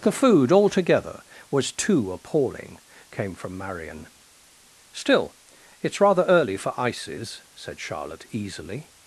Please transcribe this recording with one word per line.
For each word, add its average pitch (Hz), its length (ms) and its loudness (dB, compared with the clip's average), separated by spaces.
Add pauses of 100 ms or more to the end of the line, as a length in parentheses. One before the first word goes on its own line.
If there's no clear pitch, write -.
"The 214 100 2
food 175 400 6
altogether 180 680 4 (300)
was 139 220 0
too 120 420 0
appalling," 101 680 -4 (300)
came 98 240 -6
from 92 240 -12
Marion. 80 480 -10 (880)
"Still, 170 420 0 (480)
it's - 180 -4
rather 196 260 6
early 147 300 4
for 135 220 -6
ices," 110 640 -6 (140)
said - 240 -14
Charlotte 78 500 -10
easily. 101 600 -10 (140)